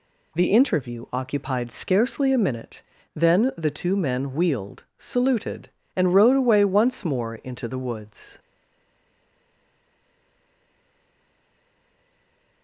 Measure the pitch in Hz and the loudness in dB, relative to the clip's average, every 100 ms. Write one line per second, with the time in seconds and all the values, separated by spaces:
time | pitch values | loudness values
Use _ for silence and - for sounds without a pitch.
0 | _ _ _ 160 175 226 277 160 120 120 | _ _ _ -2 2 4 4 0 -2 -10
1 | 117 127 131 143 - 127 120 - - 190 | -6 -6 -4 -6 -4 -4 -4 -6 0 0
2 | 247 - 269 262 180 117 - - _ _ | 0 0 0 2 0 -2 -10 -20 _ _
3 | _ 151 165 180 254 - 156 151 175 196 | _ 0 4 4 2 0 -4 -2 -2 0
4 | 151 127 139 131 180 123 98 110 _ _ | 0 -2 -4 0 0 0 -6 -14 _ _
5 | - 247 262 247 - 101 - _ _ - | -4 0 0 0 -2 -8 -12 _ _ 0
6 | 185 190 226 269 247 208 202 190 240 - | 4 6 6 4 4 4 4 2 2 0
7 | 160 131 113 113 127 127 117 131 127 113 | -2 -2 -4 -6 -10 -8 -6 -4 -4 -6
8 | 107 - - - _ _ _ _ _ _ | -8 -14 -16 -18 _ _ _ _ _ _
9 | _ _ _ _ _ _ _ _ _ _ | _ _ _ _ _ _ _ _ _ _
10 | _ _ _ _ _ _ _ _ _ _ | _ _ _ _ _ _ _ _ _ _
11 | _ _ _ _ _ _ _ _ _ _ | _ _ _ _ _ _ _ _ _ _
12 | _ _ _ _ _ _ | _ _ _ _ _ _